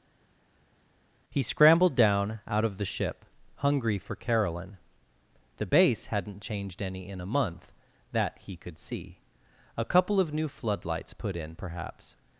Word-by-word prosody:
He 140 Hz, -, 0 dB
scrambled 165 Hz, +3 st, +7 dB
down 105 Hz, -2 st, +3 dB
out 110 Hz, 0 st, +1 dB
of 100 Hz, -4 st, -2 dB
the 100 Hz, -, -2 dB
ship, -, -, -3 dB, 0.3 s
hungry 135 Hz, -8 st, +1 dB
for -, -, -7 dB
Carolyn. 100 Hz, -5 st, -1 dB, 0.8 s
The -, -, -3 dB
base -, -, +4 dB
hadn't 105 Hz, 0 st, -4 dB
changed 100 Hz, -2 st, -5 dB
any 95 Hz, 0 st, -6 dB
in 95 Hz, -2 st, -7 dB
a 90 Hz, -, -7 dB
month, 100 Hz, -8 st, -2 dB, 0.4 s
that -, -, 0 dB
he 95 Hz, -, -10 dB
could 85 Hz, -1 st, -12 dB
see. -, -, -5 dB, 0.6 s
A 115 Hz, -, 0 dB
couple 185 Hz, -, +4 dB
of 160 Hz, -5 st, 0 dB
new 155 Hz, 0 st, -1 dB
floodlights 100 Hz, -, -3 dB
put 95 Hz, -, -5 dB
in, 80 Hz, -1 st, -6 dB
perhaps. 85 Hz, 0 st, -8 dB
105 Hz, 145 wpm, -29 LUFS, 95-130 Hz, 0.8 s, scrambled